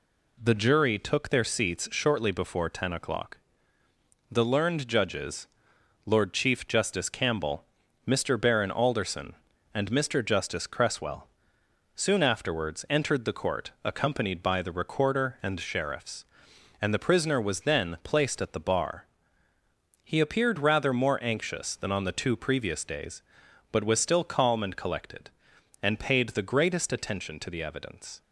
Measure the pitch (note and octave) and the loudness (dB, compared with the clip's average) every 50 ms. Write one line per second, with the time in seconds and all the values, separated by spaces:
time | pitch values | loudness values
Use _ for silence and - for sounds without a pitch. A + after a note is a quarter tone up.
0 | _ _ _ _ _ _ _ - A2+ A#2 A2+ G2+ G2+ A#2+ C#3+ D#3 D3+ B2+ G#2+ G2+ | _ _ _ _ _ _ _ 0 2 2 4 4 4 4 6 6 4 2 0 -2
1 | - - - D3 - - - B2+ A2 - - - A#2 F2 E2+ - - - - - | 0 0 0 0 0 2 2 2 2 0 0 0 0 0 0 -4 -6 -6 -4 0
2 | - D3+ D3 A#2 A2+ G#2 F2+ F#2+ F2+ - - F2+ E2+ E2 - - F#2 F2+ E2+ E2 | 2 2 2 4 0 0 0 0 -4 -2 -2 -2 -2 -2 -4 -4 -4 -4 -4 -6
3 | - - E2 G1+ G1+ - - _ _ _ _ _ _ _ _ _ _ _ _ _ | -4 -4 -4 -4 -6 -10 -16 _ _ _ _ _ _ _ _ _ _ _ _ _
4 | _ _ _ _ _ _ G#2+ A#2 A#2 A#2+ C3 C#3+ D#3+ F3 E3+ D#3 C3+ A#2 A2+ A2 | _ _ _ _ _ _ 0 0 2 2 2 2 2 0 0 -2 -4 2 2 2
5 | G2 F2 D2 D2 C#2+ C#2+ - - - _ _ _ _ _ _ _ _ _ _ _ | 2 2 -2 -6 -6 -6 -8 -10 -14 _ _ _ _ _ _ _ _ _ _ _
6 | _ G2+ G#2+ A2 G#2 F2+ - - - C3 B2 - - - - A2+ G#2 - - F#2+ | _ 2 4 4 4 2 0 0 2 2 0 0 -2 0 2 2 2 2 -4 -4
7 | E2+ - - - C3 B2 A#2 G2 E2 D2 D2 - _ _ _ _ _ _ _ _ | -4 -4 -2 0 0 0 0 0 -2 -2 -4 -4 _ _ _ _ _ _ _ _
8 | _ - B2+ B2+ - - B2+ A2 - A#2+ A#2 G#2+ G2+ F#2 - - A#2+ B2+ A#2+ A2+ | _ 0 0 0 2 0 0 4 4 4 4 4 2 0 0 2 2 2 2 0
9 | F#2 - - C#2 C#2 - - _ _ _ _ _ _ _ _ G#2 G#2 G2 A2+ C#3 | -2 -2 -6 -8 -10 -12 -14 _ _ _ _ _ _ _ _ -4 -2 0 0 0
10 | C#3+ - - C#3 G#2+ - A2 G2 - - - E2+ - - - - A#2+ A2 - - | 0 0 -2 -2 2 2 2 2 2 0 -6 -6 -6 -8 0 2 2 2 2 -2
11 | D#2 D2 C#2+ - - _ _ _ _ _ _ _ _ _ _ _ _ _ _ - | -6 -8 -8 -8 -12 _ _ _ _ _ _ _ _ _ _ _ _ _ _ -4
12 | - - G3+ G3 D#3 C3 A2+ - - F#2+ E2 D#2+ D#2+ D#2 D#2 - - - C#3+ D3+ | 0 2 4 4 4 4 4 2 -2 -4 -2 -2 -2 -4 -4 -8 -4 0 0 0
13 | D3+ - D3+ C3+ A2+ A2 G#2 - - F#2 D2 A1 - - _ _ - G#2+ - - | 2 2 0 0 0 -2 -4 -2 -2 -2 -2 -2 -8 -12 _ _ -6 -4 -2 0
14 | - D3 D3 - A#2+ G2 F#2 E2+ - F#2+ F#2 F#2 F2 F2+ E2 F2+ F2 - - - | -2 -2 0 0 -2 -2 -2 0 0 0 0 2 -2 -2 -4 -4 -4 -4 0 2
15 | C#3 C3+ C3+ C3+ C3+ B2+ B2+ - - G2 G2 F2 - - - F#2 D#2 D2 C2+ - | 2 2 2 0 -2 -2 -6 -6 -4 -4 -4 -4 -6 -4 -4 -4 -2 -2 -6 -8
16 | - - - - - _ _ - - - - - - - _ _ - G#2 G#2 G2+ | -10 -14 -16 -16 -16 _ _ -20 -20 -20 -20 -20 -20 -20 _ _ 0 0 0 0
17 | - - F3+ F3+ D#3 D#3+ D3 B2+ G#2+ G2+ F#2+ - - D3 D#3 C3+ F#2 E2+ E2 - | 4 4 4 4 4 2 0 0 2 0 -2 0 2 2 2 2 2 0 -4 -8
18 | _ - - D3+ D3 A#2+ - - G2+ - - - D#2+ F#2+ F#2 F2+ D#2 - - F2 | _ 0 2 2 2 2 0 -4 -6 -4 -4 -4 0 2 2 2 2 -2 -6 -10
19 | - _ _ _ _ _ _ _ _ _ _ _ _ _ _ _ _ _ _ _ | -14 _ _ _ _ _ _ _ _ _ _ _ _ _ _ _ _ _ _ _
20 | _ - D#3 D#3 D#3 D3+ - A3 A#3+ A#3+ G#3+ D3 C#3+ D3+ D3+ D#3 C#3 C#3 B2+ A#2+ | _ -2 2 2 2 2 2 0 2 2 0 2 4 4 4 4 4 2 2 2
21 | C3 C#3 C3+ - A#2 A#2+ A2+ G#2 - - - - - - - - - F#2+ G2 G2 | 2 2 2 0 0 -2 -2 -2 -4 -6 -8 -6 -6 -8 -8 -4 -2 0 0 0
22 | G2 F#2 F2 - - C3 A#2 - - - C3 C3 A2+ F2+ D#2 - - - D#2 D2 | 0 -2 -4 -2 0 0 -2 0 0 0 0 0 0 -2 -4 -4 -6 -8 -8 -8
23 | - - - - _ _ _ - - - - - _ _ - A2 G#2 G#2 A2+ A2 | -8 -10 -12 -16 _ _ _ -20 -20 -20 -20 -20 _ _ -2 0 2 2 2 2
24 | - - E3 F3 D#3+ - - - C3+ B2 A#2 A2 G#2 F#2+ F2+ - - F#2 D#2+ D2+ | 2 2 2 2 2 0 2 2 4 4 4 2 -2 -4 -6 -6 -4 -4 -4 -4
25 | - _ - - - - _ _ _ _ _ - _ _ _ _ - G2+ G#2+ - | -6 _ -18 -18 -18 -20 _ _ _ _ _ -20 _ _ _ _ 0 0 0 0
26 | - - C#3 B2+ B2 A2+ - A#2 F#2+ - - C#3 D#3+ F3+ F3 E3+ - - C3+ - | 0 2 2 2 2 0 -2 -4 -2 2 2 2 2 2 0 -2 -2 -4 -4 -6
27 | - - G#2 F2+ - - D#2 D2+ - F#2 F2 E2 D#2 D2+ - - - - - - | -4 -6 -6 -6 -6 -8 -10 -10 -10 -8 -6 -6 -6 -6 -8 -10 -12 -12 -16 -16
28 | - - - - _ _ | -16 -16 -16 -18 _ _